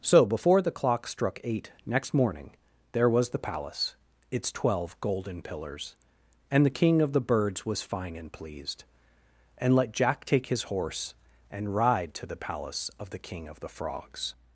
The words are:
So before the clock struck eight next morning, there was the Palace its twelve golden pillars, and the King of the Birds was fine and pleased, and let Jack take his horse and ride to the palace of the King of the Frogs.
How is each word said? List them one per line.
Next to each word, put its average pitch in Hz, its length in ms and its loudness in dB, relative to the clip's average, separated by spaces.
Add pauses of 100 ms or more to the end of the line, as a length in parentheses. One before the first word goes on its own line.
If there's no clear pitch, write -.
So 156 220 8
before 175 380 4
the - 80 -2
clock 120 360 0
struck - 360 -4
eight 113 280 -4 (140)
next 123 260 -2
morning, 95 440 0 (360)
there 120 180 4
was 117 200 4
the - 100 -4
Palace - 560 -6 (360)
its - 200 -4
twelve 90 480 -2
golden 95 420 -4
pillars, 76 540 -10 (540)
and 143 160 6
the 139 60 4
King 165 300 4
of 143 120 0
the 139 80 4
Birds 104 440 0
was 107 160 -2
fine 92 340 -6
and 82 160 -10
pleased, 76 540 -12 (720)
and 127 180 4
let 127 160 2
Jack 127 340 0
take 131 220 2
his 120 160 -2
horse 87 500 -4 (380)
and 101 240 -6
ride 104 400 2
to - 100 -10
the 92 100 -8
palace 73 640 -8
of 98 140 -10
the 95 80 -10
King 82 280 -10
of 76 120 -14
the 82 100 -8
Frogs. - 640 -8 (220)